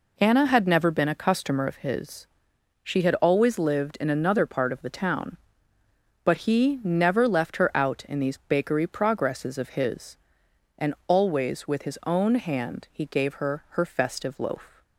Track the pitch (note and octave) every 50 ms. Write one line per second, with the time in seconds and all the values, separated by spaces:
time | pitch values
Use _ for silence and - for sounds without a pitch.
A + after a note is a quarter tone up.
0 | _ _ _ _ G3+ G#3+ A#3 C4 D4 C4+ C4+ A#3+ F#3+ F3+ E3+ E3 E3 E3+ D#3 D#3+
1 | D3 D3 D#3 - - F#3+ F#3+ - - - C#3 C3+ C3+ C3+ - - - C#3+ A#2 -
2 | - - - - - _ _ _ _ _ _ _ _ _ _ _ _ - - F#3+
3 | E3 F3+ - - - E3+ F3+ G3+ A#3 B3 A#3 - E3 D3+ D3 C#3+ C#3+ D3 - -
4 | D#3 D3+ D3 D3+ D#3 F3+ G#3 A3 E3 - - - B2+ B2+ C3 - - B2+ - -
5 | G3 F#3 D#3+ - - - - _ _ _ _ _ _ _ _ _ _ _ _ _
6 | _ _ _ _ _ F3+ E3+ - - A3 A3+ A#3 B3+ C#4 C#4+ B3+ A3+ F3+ E3+ E3+
7 | F3 F3 F#3 A3+ B3 B3+ F#3+ D#3+ D#3+ - - - F#3 - - C#3+ C#3 C3+ B2+ -
8 | - - C#3+ C#3+ C3+ C3+ C3+ - _ _ D3 C#3+ C#3+ - D3+ D3+ E3 F3 - -
9 | G#3 G#3+ A3+ - C#3+ C3 B2+ - - C3 C3 C3+ B2 - - - C3+ A2+ - -
10 | - - - _ _ _ _ _ _ _ _ _ _ _ _ _ D3+ D3 C#3 _
11 | _ - F3+ F#3+ G3+ G3 D#3 C#3 C3 B2+ C#3 - - - C#3+ C#3 - C#3+ C#3 -
12 | - D#3+ E3+ F3+ G3 A3 A#3+ B3+ - E3+ C#3+ B2+ A#2+ - - - - _ _ -
13 | D#3 - - C#3+ C3+ C#3 - - D3 C#3+ C#3+ D3 _ _ - - F3 - - -
14 | B2+ A#2+ - - - C3 C3 - A#2+ - - - - - _ _ _ _ _